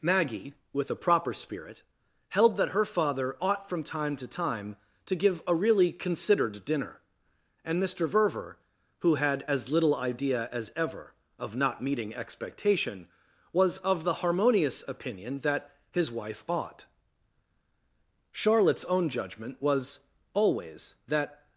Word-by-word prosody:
Maggie, 155 - +1 0.2
with 140 0 -2
a - - -1
proper 170 -1 +2
spirit, - - -5 0.5
held 225 0 +5
that - - +2
her 215 +3 +2
father 145 -10 -1
ought 200 +2 -1
from 175 -3 -3
time 150 -1 -2
to 130 -2 -8
time 105 -13 -3 0.3
to 190 - -1
give 185 -2 +2
a 175 - +4
really 190 -1 +4
considered 170 - +2
dinner, 145 -5 -3 0.6
and 165 +2 -1
Mister 185 -3 0
Verver, 210 +4 +1 0.4
who 170 -3 +4
had 140 -1 0
as 140 -2 -2
little 160 -2 +4
idea 125 -1 -2
as 115 -3 -3
ever 165 -1 -4 0.2
of 110 - -8
not 135 -1 0
meeting 120 -5 -3
expectation, 170 - -2 0.4
was 185 +1 +4
of 190 -4 0
the 175 -2 +2
harmonious 180 - +3
opinion 130 -1 -7
that 145 +1 -1 0.2
his 175 -8 0
wife 110 -2 -8
ought. 175 0 -4 1.4
Charlotte's 220 0 +4
own 180 -2 +1
judgment 120 -2 -6
was, 140 -1 +1 0.3
always, 200 - 0
that 145 -1 -2
155 Hz, 135 wpm, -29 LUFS, 130-180 Hz, 1.4 s, held